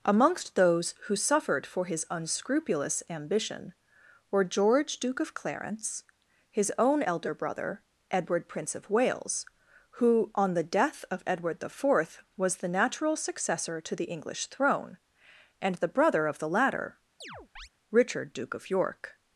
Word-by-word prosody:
Amongst 260 - +4
those 170 -2 +4
who 205 - -1
suffered 295 +9 +2
for 185 -1 -3
his 165 -3 -3
unscrupulous 165 - -1
ambition 185 +5 -3 0.6
were 195 0 +4
George 215 +10 +3
Duke 255 +4 -3
of 315 0 -3
Clarence, 220 +1 -5 0.5
his 205 -3 +1
own 280 +6 +5
elder 165 -3 -1
brother, 155 +8 -6 0.3
Edward 175 -2 -1
Prince 155 - -5
of - - -13
Wales, 235 +5 +1 0.5
who 230 -3 +4
on 195 -3 +2
the 170 -2 +1
death 210 - +1
of 185 -1 -4
Edward 170 -3 -2
the - - -6
Fourth 270 - +1 0.2
was 185 0 +1
the 185 - -4
natural 250 - +1
successor 165 - -2
to 200 - -6
the 175 - -3
English 165 -4 -6
throne, 275 +1 0 0.6
and 190 -1 -1
the 175 - 0
brother 275 - +4
of 150 - -3
the 155 0 -4
latter, 265 +9 +1 0.9
Richard 240 +3 +2
Duke - - -7
of - - -11
York. - - -2
200 Hz, 145 wpm, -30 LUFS, 170-250 Hz, 0.9 s, own